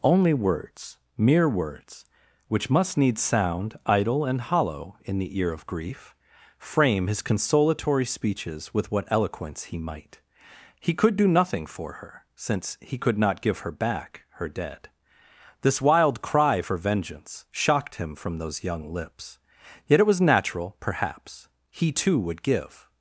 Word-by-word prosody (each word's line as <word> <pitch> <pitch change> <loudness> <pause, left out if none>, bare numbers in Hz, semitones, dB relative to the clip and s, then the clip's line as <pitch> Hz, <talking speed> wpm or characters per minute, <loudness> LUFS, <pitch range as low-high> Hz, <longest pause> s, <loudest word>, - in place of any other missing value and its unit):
Only 175 -2 +6
words, 95 - -3 0.2
mere 150 +10 +5
words, 90 - -5 0.4
which 110 +4 -2
must 185 +5 +2
needs 130 -6 +3
sound 100 -1 0
idle 115 +9 +2
and 130 -1 -1
hollow 135 - -2
in 95 0 -4
the 95 +1 -6
ear 90 -3 0
of 80 - -14
grief, 85 -3 -9 0.4
frame 125 -12 +2
his 105 +2 -2
consolatory 150 +3 +2
speeches 100 -9 -5
with - - -2
what - - -1
eloquence 75 -2 -2
he 85 - -9
might. 80 -2 -11 0.6
He 170 - 0
could 215 +3 +3
do 205 -1 +5
nothing 180 - +3
for - - -10
her, - - -17
since - - -5
he 130 - -8
could 120 -4 0
not 100 -3 +1
give - - 0
her - - -7
back - - -5
her - - -7
dead. - - -9 0.7
This 135 0 +2
wild 155 0 +5
cry 150 -1 +3
for 95 - -3
vengeance 100 0 -4
shocked - - +1
him 80 -3 -7
from 85 +3 -7
those 80 -1 -7
young 80 -3 -6
lips; 85 -2 -10 0.5
yet 150 - +7
it 210 - +8
was 205 -3 +3
natural 100 - +3
perhaps. - - -6 0.2
He 165 -2 0
too 165 +2 +2
would 85 -5 -5
give - - -2
110 Hz, 155 wpm, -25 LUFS, -, 0.7 s, it